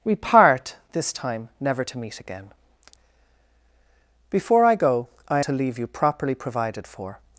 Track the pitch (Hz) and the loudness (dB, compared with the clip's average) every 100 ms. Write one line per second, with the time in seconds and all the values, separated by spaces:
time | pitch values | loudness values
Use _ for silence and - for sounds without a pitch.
0 | 220 202 - 233 175 127 - - _ 165 | -2 -2 6 8 8 4 -4 -20 _ -8
1 | - - 131 113 117 _ 139 127 127 127 | -6 -8 -8 -8 -12 _ -4 -4 -6 -8
2 | 113 - - 95 98 _ _ _ - _ | -12 -14 -14 -16 -16 _ _ _ -20 _
3 | _ _ _ _ _ _ _ _ _ _ | _ _ _ _ _ _ _ _ _ _
4 | _ _ _ 196 - 233 233 220 147 120 | _ _ _ -6 2 4 4 4 2 0
5 | 123 _ - 143 143 135 131 120 117 - | -4 _ -4 -2 0 -2 -4 -4 -10 -2
6 | 151 147 139 131 131 117 113 107 - - | -2 0 -6 -6 -6 -4 -6 -8 -16 -14
7 | 95 - _ | -14 -16 _